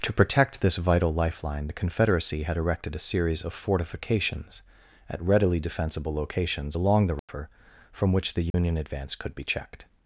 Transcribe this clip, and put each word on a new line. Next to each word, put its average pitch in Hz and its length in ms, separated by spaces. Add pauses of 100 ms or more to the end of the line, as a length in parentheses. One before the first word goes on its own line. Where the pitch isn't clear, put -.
To 113 100
protect - 480
this 95 160
vital 87 360
lifeline, 76 540
the 76 80
Confederacy 87 720
had 82 140
erected 80 380
a 76 100
series 82 380
of 80 100
fortifications - 1080 (460)
at - 120
readily 92 380
defensible 80 560
locations 76 640
along 98 320
the 82 80
river - 340 (440)
from 95 200
which 92 220
the 90 80
Union 85 340
advance 73 380
could - 200
be 69 100
checked. - 420 (200)